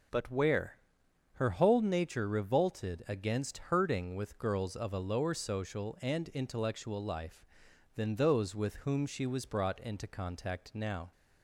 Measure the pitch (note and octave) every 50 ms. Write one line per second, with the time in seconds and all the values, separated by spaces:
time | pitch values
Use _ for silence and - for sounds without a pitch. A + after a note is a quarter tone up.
0 | _ _ - A#2+ - - B2+ B2+ C#3+ D#3 C#3 F#2 F2 G2 - _ _ _ _ _
1 | _ _ _ _ _ _ _ - C3+ A#2+ F2 F2+ E3 G3+ A#3 B3 A3 G3+ F#3 F3
2 | F3 - - B2 G#2+ G2+ G#2 G#2+ G2+ F#2+ B2 C#3+ F3+ F#3 - - - F#2 F2 E2+
3 | - - G#2 F#2+ G2 A2 - C3 C#3 - - - - - E3 F3+ F#3+ E3+ B2 F#2
4 | F2 F2+ F2+ F#2+ G#2 - - - - A2 G2+ F#2+ F#2+ F2+ - - A2+ G#2 G2+ F#2+
5 | F#2 F#2+ G#2+ A#2+ D3 E3 D#3+ - - - G2+ F#2+ F#2+ - - G#2+ G2+ A2 - -
6 | B2+ B2+ D3 E3 E3 - - C#3 C3 B2+ - A#2 A2 A2 A2 - - A#2+ G#2 G2+
7 | G#2 G#2+ F2 D#2+ D#2+ E2 - - - _ - - - - - - - _ _ -
8 | G#2+ G#2+ G#2+ G2+ C#3 D#3+ D3+ A#2 G#2 F2+ G2+ G#2 G#2 G2+ - - - C#3+ C#3 C#3
9 | C#3+ C#3 - - C3+ B2+ B2+ C3 - - A2+ G#2 F#2+ F#2+ F#2+ - - A#2+ G#2 -
10 | - - - - F#2+ F2 F2+ - - F#2 F2+ F2+ - - - G#2+ G#2+ G#2+ G2+ F2
11 | E2 F2 _ _ _ _ _ _